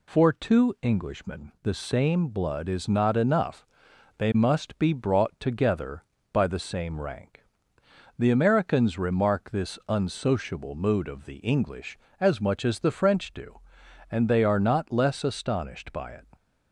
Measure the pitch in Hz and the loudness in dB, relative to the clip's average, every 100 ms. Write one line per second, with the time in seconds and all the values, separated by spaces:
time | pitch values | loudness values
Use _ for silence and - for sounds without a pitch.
0 | _ 156 165 - - 226 247 - 120 104 | _ 4 4 4 2 4 4 0 0 0
1 | 73 69 - 80 73 _ 107 92 - 120 | -2 -10 -12 -12 -16 _ -4 -4 -2 0
2 | 143 175 160 107 85 73 85 92 104 101 | 2 2 0 -2 -2 -2 -4 -4 0 2
3 | 107 113 117 156 - - _ _ _ - | 2 2 2 2 -2 -8 _ _ _ -20
4 | _ - 107 110 117 151 - - 156 143 | _ -2 0 4 4 2 -4 -2 -2 0
5 | 104 95 110 _ 135 113 127 85 65 76 | 0 2 2 _ -6 0 0 0 -6 -12
6 | _ _ _ 107 95 90 - 95 85 82 | _ _ _ 0 2 0 -6 -6 -6 -6
7 | 71 - - _ _ _ _ _ _ - | -8 -10 -18 _ _ _ _ _ _ -20
8 | - - 120 120 175 220 185 139 113 90 | -20 0 2 4 4 2 2 2 2 0
9 | 90 90 101 98 - 104 92 - - 107 | -2 2 2 2 -2 -6 -6 -10 -4 -2
10 | 90 - 131 131 - 80 69 73 101 104 | -2 -2 0 0 -4 -10 -8 -4 0 0
11 | 80 71 71 69 110 143 - 64 - - | -2 -10 -14 -8 0 0 0 -6 -16 -18
12 | _ _ 196 120 98 98 123 110 165 - | _ _ 0 2 0 0 -2 0 -4 0
13 | 196 202 - - - - - - - - | 0 2 -4 -14 -16 -20 -20 -20 -20 -20
14 | - 113 117 117 107 104 101 147 - 117 | -6 -2 2 4 4 4 2 0 0 0
15 | 139 - 143 - - 101 69 62 - - | 0 0 -6 -4 -4 -4 -6 -12 -12 -10
16 | 64 60 - _ _ _ _ | -10 -16 -20 _ _ _ _